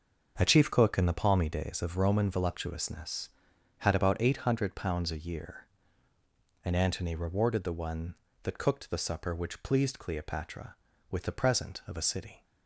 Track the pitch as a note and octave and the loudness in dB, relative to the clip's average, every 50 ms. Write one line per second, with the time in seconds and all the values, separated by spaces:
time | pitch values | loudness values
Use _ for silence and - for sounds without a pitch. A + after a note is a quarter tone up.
0 | _ _ _ _ _ _ _ - - - - D#3 C#3+ - - - A#2 G#2 - - | _ _ _ _ _ _ _ 2 4 6 8 6 6 6 6 4 4 6 6 2
1 | F2+ F2 E2 - - G#2 G2 F#2 E2 D2+ - D#2+ D#2 - - - - E2+ F2 F#2 | 2 2 2 2 4 4 4 4 4 2 -2 -4 -4 -4 -4 -4 -4 -4 0 2
2 | F#2+ G2 G#2 G#2+ G#2 G2 F2+ F#2 F2+ F2+ - - - E2+ E2 E2 - - - - | 2 4 4 2 2 2 0 0 0 0 -2 -4 -8 -8 -6 -6 -6 -6 -8 -10
3 | E2+ - - - - - _ _ _ _ _ _ _ _ _ _ - G2+ F#2+ F#2 | -8 -8 -8 -10 -10 -12 _ _ _ _ _ _ _ _ _ _ 2 4 4 6
4 | G2 F#2+ G2 - A#2 B2+ C3+ - - B2 A#2 - G#2+ F#2+ _ - - G2 F2 F2 | 4 4 4 4 2 0 0 2 0 0 0 0 -2 -4 _ -4 -2 -2 0 0
5 | F2 E2+ E2+ D#2 D#2+ E2+ E2+ D#2 - - - - - _ _ _ _ _ _ _ | -2 -2 -4 -6 -6 -6 -6 -6 -8 -10 -14 -18 -20 _ _ _ _ _ _ _
6 | _ _ _ _ _ _ _ _ _ _ _ _ _ F#2 F2 F2+ F#2 F#2 F2 - | _ _ _ _ _ _ _ _ _ _ _ _ _ 0 2 4 2 2 2 -2
7 | F#2 E2+ E2 D#2+ E2+ E2+ F2 G2 A2+ A#2+ A2+ G#2+ F2 F2+ E2+ E2 E2 D#2+ D#2+ D#2+ | -4 -4 -2 -4 -4 -4 0 0 0 2 0 0 -2 -2 -4 -2 -4 -4 -4 -4
8 | E2 E2 E2 _ _ _ _ _ _ - - - - C#3 C#3 - - - - E2+ | -6 -8 -10 _ _ _ _ _ _ -8 -6 0 0 0 0 0 -6 -8 -6 -6
9 | - - E2+ - - F2+ E2+ E2 F2 E2 - - - - C3+ C3+ C#3 C3 - - | -4 -6 -6 -4 -4 -6 -4 -4 -4 -6 -6 -12 -4 0 0 2 2 0 -4 -8
10 | - - E2 D2+ - - - D#2 - - - - - - - _ _ _ _ _ | -8 -6 -6 -6 -6 -6 -8 -8 -8 -10 -12 -14 -14 -16 -18 _ _ _ _ _
11 | _ _ - - - - - - - C3 A#2+ - - F2 F2+ - - - E2+ E2 | _ _ -6 -4 -4 -4 -4 0 0 2 2 0 -4 -6 -12 -12 -12 -10 -8 -4
12 | - - - F#2 - - - - _ _ _ _ _ | -4 -2 -4 -4 -8 -10 -20 -20 _ _ _ _ _